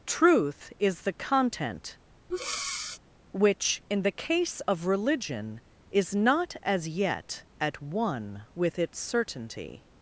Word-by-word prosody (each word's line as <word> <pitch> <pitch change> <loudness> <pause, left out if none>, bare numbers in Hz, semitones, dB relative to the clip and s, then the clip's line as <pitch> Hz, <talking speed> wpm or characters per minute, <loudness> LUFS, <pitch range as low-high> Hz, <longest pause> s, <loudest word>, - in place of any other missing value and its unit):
Truth 320 - +4
is 195 -4 +1
the 195 - -2
content, 265 +1 -1 1.3
which 200 0 +3
in 200 -1 0
the 200 - +3
case 335 - -1
of 180 -3 -1
religion 190 - -1 0.3
is 200 -1 +2
not 265 +12 +3
as 185 -5 0
yet 185 +3 -2 0.2
at 150 0 -1
one 135 - -4
with 175 0 -1
its 170 - -2
certainty. 135 - -4
195 Hz, 115 wpm, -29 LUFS, 150-230 Hz, 1.3 s, Truth